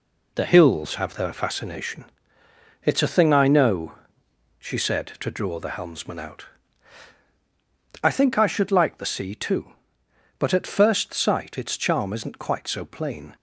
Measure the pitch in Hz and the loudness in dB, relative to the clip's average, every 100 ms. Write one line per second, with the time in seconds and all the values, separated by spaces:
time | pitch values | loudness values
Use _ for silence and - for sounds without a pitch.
0 | _ _ _ - - 175 151 82 78 - | _ _ _ -6 6 8 8 4 -6 -6
1 | 92 - 90 - 95 - 104 82 - - | -6 -4 -6 -4 -6 -4 -8 -8 -10 -12
2 | - _ _ _ _ _ _ _ - - | -18 _ _ _ _ _ _ _ -2 0
3 | 147 - 160 147 135 147 127 92 80 - | 2 4 6 6 6 6 4 2 -4 -14
4 | _ _ _ _ _ _ - 117 - 87 | _ _ _ _ _ _ -8 -4 -2 -2
5 | - - - 87 101 85 80 - 87 82 | -4 -8 -8 -4 -4 -4 -6 -8 -10 -10
6 | - 85 78 - - _ _ _ _ - | -10 -10 -10 -14 -20 _ _ _ _ -20
7 | - _ _ _ _ _ _ _ _ - | -20 _ _ _ _ _ _ _ _ -2
8 | 156 - 269 214 208 - 190 190 165 - | -2 2 2 4 0 0 0 2 2 -2
9 | - - 95 104 - 185 - _ _ _ | -8 -6 -8 -6 -4 -4 -4 _ _ _
10 | _ _ _ _ 139 185 - - 214 208 | _ _ _ _ 0 0 -2 2 4 4
11 | - - - 127 82 - 117 - - 156 | -4 -4 0 -2 -4 -10 -8 -4 -2 0
12 | 98 110 143 - - 123 - 101 90 - | 0 -4 -6 -10 -6 -4 -4 -8 -8 -8
13 | 156 85 73 - | -8 -8 -14 -18